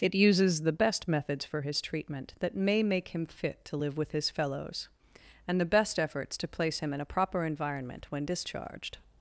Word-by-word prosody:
It 185 - +3
uses 190 -5 +7
the 160 - +4
best 215 +5 +2
methods 145 -3 0
for 150 - -4
his 145 +1 0
treatment 150 -4 -6
that 180 - -2
may 200 +3 +4
make 190 -4 +1
him 165 -2 -4
fit 160 0 -6
to 150 - -5
live 145 0 -2
with 155 - -2
his 150 -1 +1
fellows, 140 -3 -3 0.6
and 180 0 +1
the 175 - +3
best 210 +1 +4
efforts 145 -3 -2
to 170 - -4
place 160 0 -1
him 150 -2 -3
in 140 - -4
a - - -6
proper 185 +2 0
environment 145 -4 -4
when 145 -1 -4
discharged. 180 +3 -5
160 Hz, 200 wpm, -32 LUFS, 145-185 Hz, 0.6 s, uses